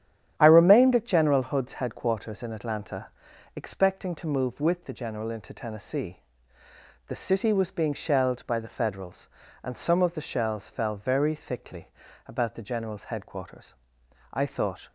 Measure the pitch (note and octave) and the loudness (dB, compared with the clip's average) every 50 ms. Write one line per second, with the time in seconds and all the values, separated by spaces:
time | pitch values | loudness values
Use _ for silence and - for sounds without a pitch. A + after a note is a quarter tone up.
0 | _ _ _ _ _ _ _ _ D#3 D#3 D#3+ E3+ E3+ F3+ G3+ A#3 B3+ C4 B3 A#3 | _ _ _ _ _ _ _ _ 8 10 10 10 10 10 8 8 8 6 4 2
1 | - - - E3 D#3 D3+ C#3+ C3+ B2+ - D3 C#3 B2+ - - - C3+ A#2+ - - | 0 2 2 2 4 4 2 2 2 0 -2 -2 -2 -4 -6 -6 -6 -6 -6 -2
2 | - A#2 A2+ G#2 - A#2 G#2 - B2 A2+ A2+ G#2 - A#2 A2 G#2+ G#2 - G#2 F#2+ | -2 -2 -2 -2 -4 -10 -8 -8 -6 -8 -8 -6 -4 -4 -4 -4 -6 -6 -8 -10
3 | A#2+ - _ _ - - - - - - _ D3 - - - _ F#3+ F#3+ F#3 - | -10 -12 _ _ -20 -20 -20 -20 -20 -14 _ -8 -6 -6 0 _ 2 2 2 -2
4 | - F3+ E3+ - - D#3+ C#3+ C3+ C3 B2 A2 - D3 E3 F3+ F3 _ - A#2 - | -6 -6 -6 -4 -4 -2 0 0 0 -2 -2 0 0 0 0 -2 _ -12 -10 -8
5 | B2 A2+ G#2+ G#2+ A2 A2+ A2+ A2 - - G#2+ - - A#2 A2 G#2 - - - D3 | -8 -6 -6 -6 -6 -6 -6 -8 -10 -12 -12 -10 -8 -8 -8 -8 -8 -6 -4 -4
6 | A2+ E2+ F2 _ _ _ _ _ _ _ _ _ - - - - - - - _ | -4 -6 -10 _ _ _ _ _ _ _ _ _ -20 -20 -20 -20 -20 -20 -20 _
7 | _ - - - - - F#3+ G3 - A3 G#3+ F#3+ F#3 - _ - D#3+ D3+ C#3+ - | _ -8 -6 -4 0 0 0 2 2 2 2 2 0 -2 _ -2 -2 0 -2 -4
8 | - - D3 C3+ C3 B2+ B2 A#2+ - - A#2+ A#2 A2 G#2+ - - A#2+ G#2+ G2 G2 | -2 0 2 2 2 0 -2 -4 -4 -4 -4 -4 -4 -8 -4 -2 -2 -2 -2 -4
9 | F#2+ F2+ F#2 - - _ _ - - - - - - A2+ B2 - - - F3 F#3 | -10 -12 -12 -16 -18 _ _ -20 -20 -20 -20 -10 -10 -6 -4 -2 2 2 2 2
10 | F#3 E3+ - D#3 - - - B2+ A2+ A2+ G#2+ G#2 - - - - A#2 G#2+ G#2+ G2+ | 2 0 -2 -6 -8 -4 -4 -2 -2 -2 -4 -6 -8 -10 -6 -4 -2 -2 -4 -4
11 | - C3 C3 C#3 D3 D#3 D#3 - - - C3 - _ - - E2+ E2 _ _ - | -2 -2 0 2 0 0 -2 -6 -6 -8 -8 -8 _ -14 -14 -14 -14 _ _ -20
12 | - - - - _ - A#2 C3 A#2+ A2+ _ - G#2+ - B2 A#2 A2+ A2 G#2+ G2+ | -20 -20 -20 -20 _ -8 -4 -2 -2 -2 _ -10 -8 -6 -6 -6 -4 -6 -8 -8
13 | - - A#2 G#2+ - - - F#2+ F2+ - - - - - - _ _ _ _ _ | -8 -6 -8 -8 -8 -8 -10 -10 -10 -10 -14 -18 -20 -20 -20 _ _ _ _ _
14 | _ _ _ _ _ _ - B2+ C#3+ C#3+ - - A2 G2 F2+ - - - | _ _ _ _ _ _ -4 -4 -4 -4 -2 -2 -2 -2 -2 -8 -16 -20